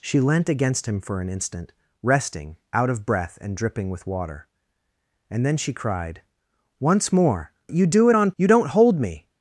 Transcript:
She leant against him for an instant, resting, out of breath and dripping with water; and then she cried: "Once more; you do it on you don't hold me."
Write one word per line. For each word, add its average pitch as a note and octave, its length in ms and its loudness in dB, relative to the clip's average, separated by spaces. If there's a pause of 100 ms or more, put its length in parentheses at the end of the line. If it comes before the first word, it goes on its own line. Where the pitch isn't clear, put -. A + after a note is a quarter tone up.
She - 180 0
leant D#3 300 2
against C3 380 -2
him G#2 120 -2
for F#2+ 220 -6
an F#2 80 -6
instant, F2+ 420 -8 (320)
resting, E2+ 540 -2 (160)
out B2 160 2
of A2+ 160 -4
breath F#2 340 -2
and G2+ 160 -8
dripping G#2 340 -4
with F#2 180 -8
water; F2 400 -8 (840)
and A#2 160 -2
then D3 100 0
she D3 160 -4
cried: F2+ 500 -6 (580)
"Once F3+ 340 2
more; C3+ 400 2 (180)
you F3+ 140 2
do G#3+ 240 4
it A#3 60 6
on G#3 240 2
you F3+ 100 2
don't A3 220 4
hold G3 320 4
me." E2+ 260 -6 (140)